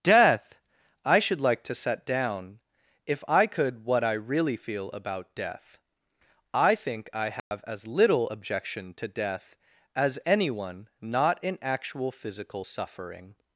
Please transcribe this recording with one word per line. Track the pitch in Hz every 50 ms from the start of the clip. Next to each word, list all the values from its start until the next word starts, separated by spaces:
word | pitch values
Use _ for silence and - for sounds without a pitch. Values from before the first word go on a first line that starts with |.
| -
Death! | 175 208 240 233 170 120 104 _ _ - _ _ _ _ _ _ _ _ _ _
I | 131 165 208
should | 214 - 190 143
like | 135 131 120 - _
to | - 123
set | - - 131 113 - _
down, | - 127 131 127 117 104 95 92 92 101 113 _ _ _ _ _ _ _ _ _
if | - 143 143 -
I | - 151 180 214
could | 214 - - 143 131 123 113 110
what | 120 123 120 117
I | 113 110
really | 107 107 117 135 160 170 151 120
feel | - - - 107 101 95 -
about | - 101 95 101 95 95 90 _ _
death. | - 98 87 90 - _ _ - _ _ _ _ _ _ _ _ _ _ _ _ _ _ _ -
I | 127 147 185 220
think | 214 - 139 117 110 107 - -
I | 110 110 110
have | 104 117 - _ 107 101 -
as | - 110 98 -
little | 110 120 170 214 220 170 131 113 110
objection | 110 110 98 - 104 98 - - - 107 92 92 90
to | - -
death | 104 _ 117 107 101 95 92 - _ _ _ _ _ _ _ _ _ _
as | 131 139 139 127 147 -
anyone | 165 196 214 196 147 117 104 98 92 90 92 107 _ _ _
not | 113 113 117 127 143 165 180 - -
in | 185 190 -
actual | - 135 131 131 - - - 143 127 131
physical | - - - 110 95 101 101 _ - 98
suffering. | 95 - - - 101 - - - 92 87 87 87 90 95 104 _ _ _ _